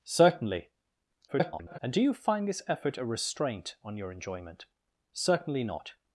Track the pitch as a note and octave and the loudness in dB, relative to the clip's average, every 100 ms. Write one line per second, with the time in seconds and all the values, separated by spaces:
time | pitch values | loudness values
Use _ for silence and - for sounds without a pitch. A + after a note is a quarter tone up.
0 | - - F3 E3+ A2 F2+ - _ _ _ | -6 8 8 8 -2 -2 -6 _ _ _
1 | _ _ _ C#3 - - - - B2+ F3 | _ _ _ 0 0 -2 -12 -8 -2 2
2 | C#4 A3+ - G#3+ G3+ F#3 - D#3 D3 - | 2 2 0 0 0 -4 -4 -2 -2 -4
3 | B2 A2+ - - C#3+ G2+ - - G#2+ G#2 | -4 -2 -4 -2 -2 -2 -10 -12 -10 -8
4 | F#2+ F#2 G2 F#2 E2+ E2+ - _ _ _ | -8 -8 -8 -8 -8 -14 -20 _ _ _
5 | _ - - E3+ D#3+ C#3 A2+ D#2+ - - | _ -4 2 2 0 -2 -2 -4 -8 -18
6 | _ | _